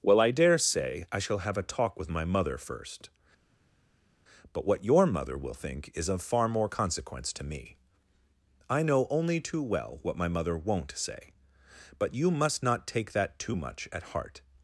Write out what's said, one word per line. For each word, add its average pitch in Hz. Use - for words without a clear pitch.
"Well, 101
I 113
dare 165
say 69
I 101
shall 101
have 98
a 98
talk -
with 78
my 82
mother 87
first, -
but -
what 95
your 160
mother 69
will 67
think 69
is 82
of 92
far 117
more 110
consequence -
to 69
me. 73
I 139
know 139
only 165
too 160
well 67
what 82
my 87
mother 85
won't 85
say; -
but -
you 156
must 151
not 120
take 110
that -
too -
much 69
at -
heart. -